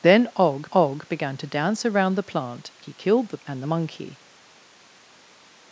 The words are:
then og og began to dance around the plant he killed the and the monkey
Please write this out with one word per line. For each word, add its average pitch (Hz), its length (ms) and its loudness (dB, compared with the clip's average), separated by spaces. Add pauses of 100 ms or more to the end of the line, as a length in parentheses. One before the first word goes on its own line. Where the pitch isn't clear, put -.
then 208 320 6
og 151 380 0
og 151 380 0
began 143 300 -6
to 156 80 -10
dance 160 360 -2
around 196 300 0
the 190 100 -2
plant 123 560 -8
he - 140 -18
killed 220 360 0
the 151 180 -10
and 131 160 -8
the 139 40 -6
monkey 160 540 -6 (1500)